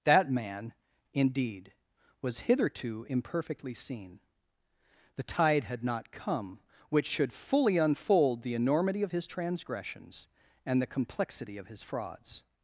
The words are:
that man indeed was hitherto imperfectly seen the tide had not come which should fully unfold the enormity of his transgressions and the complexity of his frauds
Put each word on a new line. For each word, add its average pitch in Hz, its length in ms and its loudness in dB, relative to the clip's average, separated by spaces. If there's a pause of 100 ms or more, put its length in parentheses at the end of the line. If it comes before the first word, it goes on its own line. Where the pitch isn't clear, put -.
that 156 280 6
man 110 420 -4 (400)
indeed 127 600 0 (480)
was 123 200 -4
hitherto 135 680 0
imperfectly 135 640 -4
seen 101 460 -12 (960)
the 123 80 -6
tide 151 420 2
had 113 180 -6
not 120 280 -4
come 110 480 -6 (300)
which 151 180 2
should 135 240 0
fully 254 460 2
unfold 151 680 4
the 123 100 -2
enormity 160 480 2
of 190 120 -2
his 170 160 -4
transgressions 120 1000 -8 (380)
and 127 160 2
the 127 60 -2
complexity - 680 -4
of 98 120 -10
his 110 160 -14
frauds - 580 -10 (220)